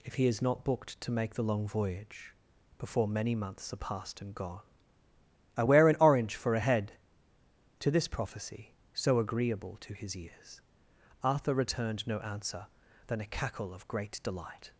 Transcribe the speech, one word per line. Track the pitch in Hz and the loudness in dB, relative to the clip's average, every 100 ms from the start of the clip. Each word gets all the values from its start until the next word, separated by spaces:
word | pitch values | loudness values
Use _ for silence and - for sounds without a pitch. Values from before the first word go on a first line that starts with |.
If | - | -6
he | - | 2
is | 127 117 | 2 4
not | 127 - | 0 0
booked | - 127 - - | -2 -2 -4 -10
to | - | -4
make | 117 113 | -2 -2
the | - | 0
long | 110 107 104 | 0 0 0
voyage | 107 101 90 107 - - - _ _ _ - | 0 0 -2 -10 -16 -18 -20 _ _ _ -14
before | 127 127 107 | -2 0 2
many | 107 113 | 2 0
months | 117 98 95 - | 0 -2 -8 -12
are | 98 | -8
past | - 98 - - | -6 -6 -8 -12
and | 101 | -12
gone, | - 92 92 - _ _ _ _ _ _ _ _ | -8 -8 -8 -14 _ _ _ _ _ _ _ _
I | - | 0
wear | 117 143 160 | 6 8 8
an | 151 | 8
orange | 160 135 110 - | 8 8 2 -2
for | 123 | 0
a | 113 | 2
head!' | 113 120 101 - _ _ _ _ _ _ _ _ | 4 2 0 -14 _ _ _ _ _ _ _ _
To | 143 | 0
this | 160 - | 2 0
prophecy, | - 101 104 - 104 - _ _ | -6 -6 -8 -14 -14 -18 _ _
so | - 143 123 | -2 2 2
agreeable | 110 117 120 104 95 98 | 2 0 0 -2 -8 -14
to | - | -14
his | 101 101 90 | -12 -10 -10
ears, | 85 - - - _ _ _ _ - - | -12 -16 -20 -20 _ _ _ _ -20 -2
Arthur | 131 143 - | 0 0 0
returned | 135 127 - 113 107 - | 0 0 -2 -4 -4 -4
no | 107 | -4
answer | 110 104 - 90 98 _ _ - - | -4 -6 -8 -10 -14 _ _ -20 -6
than | 113 | -6
a | 104 | -4
cackle | - 131 - 98 | -6 -6 -6 -8
of | 92 - | -10 -8
great | 110 104 - | -6 -6 -6
delight. | - 92 82 - - | -6 -6 -10 -16 -20